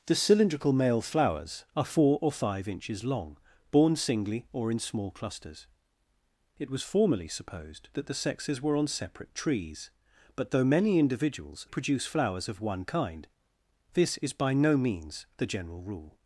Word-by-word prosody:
The 165 - +4
cylindrical 195 -9 +5
male 125 -3 +3
flowers - - 0
are - - +1
four 145 -2 +5
or 155 - +3
five 100 -7 -3
inches 105 +2 -7
long, 110 - -4 0.3
borne 155 +2 +6
singly 115 -4 -2
or 115 -3 -3
in 115 - -1
small 100 -4 -5
clusters. 75 0 -11 0.9
It 140 -2 -8
was 135 -1 -3
formerly 190 - +2
supposed 75 0 -11
that - - -6
the - - -5
sexes 145 -3 -3
were 150 -1 +2
on 150 0 +2
separate 145 - -7
trees, 95 - -4 0.4
but - - -5
though 130 -2 +4
many 170 +7 +5
individuals 130 - -1
produce 135 -2 -2
flowers 90 - -1
of 110 -3 -8
one 95 -4 -4
kind, 95 - -4 0.7
this 175 -2 +3
is 145 - -3
by 135 0 0
no 145 +2 +5
means 95 - -3
the - - -2
general 85 -1 -7
rule. 90 -6 -12
125 Hz, 160 wpm, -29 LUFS, 95-150 Hz, 0.9 s, borne